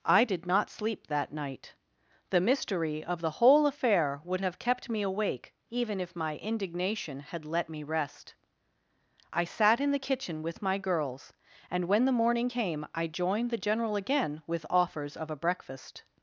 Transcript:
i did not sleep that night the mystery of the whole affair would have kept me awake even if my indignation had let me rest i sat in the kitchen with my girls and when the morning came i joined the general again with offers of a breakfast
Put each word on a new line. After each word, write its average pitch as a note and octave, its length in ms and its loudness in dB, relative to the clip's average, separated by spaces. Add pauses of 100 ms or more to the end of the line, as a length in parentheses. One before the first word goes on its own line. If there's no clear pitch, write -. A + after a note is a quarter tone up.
i F#3 160 6
did F3+ 240 -2
not F#3 240 2
sleep - 360 -4
that D3 240 -2
night C#3+ 440 -8 (560)
the F3+ 100 4
mystery E3+ 600 0
of E3+ 180 -2
the D#3+ 160 -2
whole D4 300 8
affair F3 560 2
would F3+ 180 -2
have F#3 160 -2
kept B3 320 -2
me G#3+ 140 -2
awake F#3+ 500 -2 (160)
even A3 320 -2
if F3 140 -6
my D#3 220 -2
indignation F#3 840 -4
had D3+ 260 -8
let E3 240 -2
me D#3 140 -8
rest D3+ 500 -4 (1000)
i F3 120 -2
sat G#3+ 360 2
in C#4+ 120 2
the C#4 80 0
kitchen G#3+ 420 -4
with E3 220 -6
my F#3+ 160 0
girls D#3 540 -2 (360)
and F3 180 -2
when G#3+ 180 4
the B3+ 140 2
morning A#3+ 300 2
came F#3 480 -2
i E3 140 -2
joined G3 420 0
the A#3 60 0
general G#3+ 400 0
again G3 500 0
with E3 240 -2
offers E3+ 460 0
of D3+ 140 -6
a D3+ 60 -4
breakfast - 680 -4 (180)